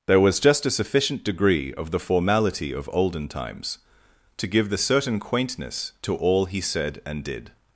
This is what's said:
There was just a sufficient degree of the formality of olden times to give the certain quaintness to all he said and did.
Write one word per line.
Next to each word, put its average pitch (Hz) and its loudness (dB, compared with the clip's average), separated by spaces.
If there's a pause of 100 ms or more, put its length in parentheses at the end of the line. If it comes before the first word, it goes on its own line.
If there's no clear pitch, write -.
There 95 6
was 95 6
just 143 4
a 131 2
sufficient 135 0
degree 87 2
of 80 -8
the 87 -2
formality 92 0
of 69 -8
olden 85 0
times 62 -10 (600)
to 110 -4
give 104 2
the 98 -2
certain 131 0
quaintness 120 -6
to 95 -2
all 92 2
he 92 -6
said 76 -4
and 76 -8
did. 58 -10 (240)